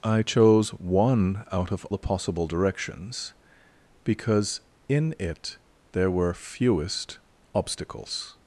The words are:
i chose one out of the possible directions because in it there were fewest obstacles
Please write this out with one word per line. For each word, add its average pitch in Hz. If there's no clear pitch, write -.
i 110
chose 110
one 98
out 92
of 98
the 98
possible 87
directions 92
because 104
in 151
it -
there 92
were 90
fewest -
obstacles -